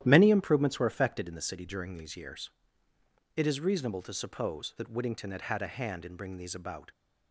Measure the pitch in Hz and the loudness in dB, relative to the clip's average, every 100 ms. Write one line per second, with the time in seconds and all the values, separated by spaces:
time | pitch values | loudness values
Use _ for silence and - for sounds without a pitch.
0 | 123 147 208 208 - 147 139 - 120 - | 10 10 10 8 4 4 4 2 -2 2
1 | 131 - 87 82 - 90 87 98 90 87 | 0 0 -8 -6 -8 -8 -8 -8 -8 -10
2 | 78 92 71 - - _ _ _ _ _ | -12 -12 -12 -12 -14 _ _ _ _ _
3 | _ _ _ - 151 139 170 196 127 95 | _ _ _ -2 0 0 0 0 -2 -6
4 | - 98 101 - 110 78 - - - 113 | -8 -8 -10 -4 -4 -4 -10 -10 -6 -4
5 | 123 110 98 92 - 107 95 - 120 87 | -4 -4 -6 -8 -4 -4 -4 -6 -6 -6
6 | 85 87 98 92 87 95 90 80 - _ | -10 -10 -10 -8 -10 -10 -10 -12 -14 _
7 | _ _ _ | _ _ _